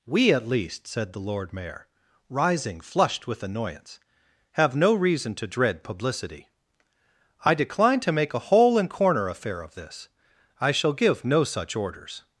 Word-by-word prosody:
"We, 200 - +5
at 120 -4 -2
least," 115 -10 -4
said 110 -6 -6
the 105 - -10
Lord 100 -2 -7
Mayor, 90 -5 -11 0.4
rising, 140 - -1
flushed - - 0
with - - -7
annoyance, 100 -5 -8 0.5
"have 155 -4 +3
no 190 +9 +5
reason 170 - 0
to - - -7
dread 120 -10 -1
publicity. 125 +5 -7 1.0
I 150 - +7
decline 210 - +3
to 170 - 0
make 150 -2 0
a 120 -1 -5
hole 230 +4 +7
and 190 -4 -1
corner 180 - +1
affair 90 - -8
of - - -17
this. - - -14 0.5
I 130 +3 +2
shall 145 +2 +1
give 135 - +1
no 150 +5 +4
such 135 - -5
orders." - - -8
130 Hz, 165 wpm, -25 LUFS, 105-170 Hz, 1.0 s, I